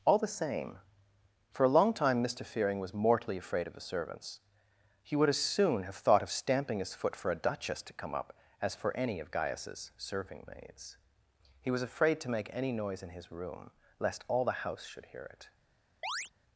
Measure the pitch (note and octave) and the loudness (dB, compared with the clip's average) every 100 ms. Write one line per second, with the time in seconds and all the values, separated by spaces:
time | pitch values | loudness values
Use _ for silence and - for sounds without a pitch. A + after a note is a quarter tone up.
0 | - G#3 G#3 - D#3 F#2+ B1+ C#2 - _ | 6 4 2 -2 -2 -2 -4 -12 -20 _
1 | _ _ _ _ _ - C3 D3 G#3+ A3 | _ _ _ _ _ 2 6 8 6 4
2 | C#3+ B2 A#2+ A#2+ G#2+ A#2 G2+ G2+ F#2+ G2+ | 4 4 2 -2 -6 0 2 2 -4 2
3 | A2 A#2 - F#2+ - F#2 E2 - - F2+ | 4 4 2 -6 -2 -2 -2 -8 -6 -4
4 | D#2+ - - - _ _ _ _ _ _ | -4 -8 -12 -16 _ _ _ _ _ _
5 | - D3 D3+ C#3 - - G3 A2+ F#2 - | -4 4 4 4 0 2 4 2 -2 0
6 | - G2+ F#2+ - - C3 C#3 G#2+ F#2 - | 6 6 6 -4 0 0 2 -2 -4 -2
7 | G2+ - G2 E2 - - - - - - | -4 0 -2 0 0 -2 -6 -6 -8 -10
8 | D#2+ C#2+ - - _ _ G2+ - - - | -6 -6 -6 -16 _ _ -4 -2 -4 -2
9 | B2+ F2+ D#2 F2 D2+ B1 - - - - | -4 -4 -4 -2 -2 -4 -10 -12 -14 -14
10 | - G2 F#2+ - G1+ - - - - - | -6 -6 -6 -14 -14 -16 -18 -18 -18 -20
11 | _ _ _ _ _ _ C3 B2+ B2 - | _ _ _ _ _ _ -4 -2 -4 2
12 | D#3+ D#3 C#3 A2+ G2+ B2 C3 A2+ G#2 F#2+ | 2 2 -2 -4 -4 -4 -4 -2 -4 -6
13 | F2+ F2 E2 E2+ F2+ - - _ _ _ | -8 -12 -12 -10 -8 -10 -16 _ _ _
14 | G2+ - - B2 A#2+ - F#2 - - C2+ | -4 -4 -2 0 0 -2 -6 -8 -10 -16
15 | - B1 C2 - - _ _ _ _ _ | -14 -14 -14 -16 -20 _ _ _ _ _
16 | G#5+ C6+ - _ _ | -8 -8 -10 _ _